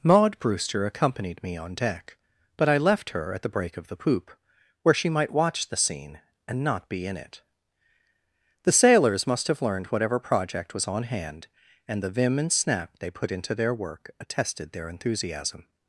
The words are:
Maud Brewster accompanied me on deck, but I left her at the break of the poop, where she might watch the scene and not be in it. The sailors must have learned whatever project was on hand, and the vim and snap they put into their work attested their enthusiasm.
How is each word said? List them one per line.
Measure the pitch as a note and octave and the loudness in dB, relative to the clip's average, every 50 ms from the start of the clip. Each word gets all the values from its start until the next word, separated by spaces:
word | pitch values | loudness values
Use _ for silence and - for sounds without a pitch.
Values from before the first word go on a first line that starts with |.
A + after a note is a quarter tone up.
| - | 8
Maud | D#3+ F3+ G#3 G#3 G#3+ G#3 _ | 8 8 8 6 4 0 _
Brewster | - A#2+ G2+ F2 - - - G2+ G2+ | -2 0 0 0 -4 -4 -2 -2 -2
accompanied | G2+ - - D#3 C3+ C3 - G2+ F2+ E2+ - - | -4 0 0 0 0 0 -2 -6 -8 -8 -8 -8
me | F#2 F2 | -8 -8
on | E2 E2 F2 F2+ | -8 -8 -10 -6
deck, | - B2 A2+ F2 E2+ _ - - _ _ _ _ _ _ _ _ | -4 -2 -4 -4 -6 _ -20 -20 _ _ _ _ _ _ _ _
but | - D#3 | 0 2
I | D3 D3 C#3+ | 4 4 4
left | D3 F#3 G#3+ - - - | 4 4 2 2 -2 -6
her | - E2+ D#2 F2+ F#2+ | -6 -6 -6 -4 -8
at | F#2+ | -6
the | - G#2+ | -6 -4
break | - G2+ F2+ E2+ - | -2 -2 -4 -4 -6
of | F2+ E2+ | -10 -12
the | - - | -12 -14
poop, | - - D#3+ C3 F2+ _ - - _ _ _ _ _ _ _ _ _ | -4 0 0 0 0 _ -10 -20 _ _ _ _ _ _ _ _ _
where | _ D#3+ D#3+ | _ 4 4
she | - - F3 | 4 2 0
might | D#3+ D3+ D3+ - | 0 0 -2 0
watch | - D3 D#3+ E3 - - - | 0 0 0 0 -2 -4 -8
the | _ - | _ -4
scene | - - - E2 C#2+ C#2+ D2 D#2 - _ _ _ _ _ | -2 -2 -2 -4 -8 -10 -14 -18 -20 _ _ _ _ _
and | - B2 B2+ C#3 | -6 -4 -2 -2
not | D3+ A#2 F2 _ | -2 -2 -2 _
be | _ G2 F#2 F2+ | _ -6 -6 -4
in | F#2+ G2 | -6 -6
it. | E2+ - - - - _ _ _ _ _ _ _ _ _ _ _ _ _ _ _ _ _ _ _ _ _ _ _ _ _ | -8 -10 -14 -20 -20 _ _ _ _ _ _ _ _ _ _ _ _ _ _ _ _ _ _ _ _ _ _ _ _ _
The | F3+ | 2
sailors | - - - A#3+ B3 G#3+ D3 A2+ G2 F#2 - | 6 8 8 8 8 8 8 6 2 2 0
must | C#3 B2 A#2+ - | -2 -2 -2 0
have | - D#3 - | -2 -2 0
learned | - A2 G2 F#2+ F#2 | 0 -2 -2 -2 -4
whatever | - - G#2+ A2 A2 A#2+ | -2 -2 0 0 0 0
project | B2 - - C3 G2+ F#2 F2+ - F2 F2 - - | -4 0 0 0 0 0 -2 -6 -8 -8 -6 -6
was | G2+ - | -6 -4
on | - F#2+ G#2+ A#2+ | -2 -4 -4 -4
hand, | A#2 B2 G2 E2 D2+ D2+ E2 - _ _ _ _ _ _ _ _ | -4 -6 -6 -6 -8 -12 -14 -18 _ _ _ _ _ _ _ _
and | - A2 G#2 | -6 -4 -4
the | F#2+ F#2+ | -4 -2
vim | F#2+ B2 B2+ B2 C3 C#3 | 0 0 2 2 2 0
and | D3+ E3 | -2 -2
snap | - - - E3 B2+ F#2 E2+ - _ _ | -2 -2 0 0 -2 -2 -4 -10 _ _
they | - F2+ | -10 -10
put | - - - G#2 | -6 -6 -6 -4
into | F#2+ F#2 F2+ - G#2+ | -4 -6 -4 -6 -2
their | G#2+ A2+ A#2 B2 | -2 0 -2 -2
work | A2 G2 D#2+ D#2 - _ - _ _ | -4 -6 -8 -10 -12 _ -20 _ _
attested | - _ - - B2 - - - D#2+ D2+ | -16 _ -4 -4 -4 -4 -4 -8 -12 -10
their | - F2 E2 | -10 -10 -10
enthusiasm. | E2 F2 F2+ - B2 A2+ G2+ - F2 D#2 D2 D2+ - - D2+ - _ _ _ _ | -10 -12 -6 -4 -2 -2 -2 -4 -6 -8 -6 -8 -10 -10 -12 -20 _ _ _ _